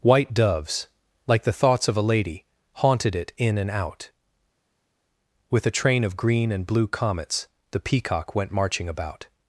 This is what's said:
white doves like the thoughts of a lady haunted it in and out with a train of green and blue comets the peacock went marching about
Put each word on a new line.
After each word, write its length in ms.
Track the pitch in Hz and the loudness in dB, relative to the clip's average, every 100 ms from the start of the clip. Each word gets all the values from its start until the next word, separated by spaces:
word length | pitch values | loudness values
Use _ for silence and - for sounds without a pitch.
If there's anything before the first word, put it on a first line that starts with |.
white 300 | 120 135 139 | 6 4 4
doves 540 | 113 110 80 76 - - _ _ _ - | 2 2 0 -4 -10 -10 _ _ _ 0
like 160 | 113 | 2
the 100 | - | 2
thoughts 340 | - 135 127 - | 2 2 4 0
of 80 | |
a 60 | 107 | 0
lady 440 | 107 113 90 80 _ _ _ | 2 0 -2 -8 _ _ _
haunted 400 | - 135 127 113 | 0 2 2 0
it 180 | 87 85 - | -2 -8 -2
in 220 | 117 104 | 0 0
and 100 | 98 | -2
out 400 | 104 85 - - _ _ _ _ _ _ _ _ _ _ _ _ _ _ | -2 -4 -8 -20 _ _ _ _ _ _ _ _ _ _ _ _ _ _
with 160 | 117 113 | 0 0
a 40 | |
train 340 | - 135 127 | 0 2 2
of 140 | 107 92 | 0 0
green 340 | 117 117 117 | 0 2 0
and 140 | 101 90 | -2 0
blue 200 | 110 110 | 0 0
comets 600 | - 113 87 76 - - _ _ | -2 -2 -2 -6 -8 -8 _ _
the 80 | - | -6
peacock 560 | - 131 - 87 - 104 | -2 -2 0 -4 -2 -4
went 160 | 95 | -2
marching 340 | 98 98 - 87 | -2 -2 -2 -6
about 420 | 82 78 - - _ | -6 -8 -10 -20 _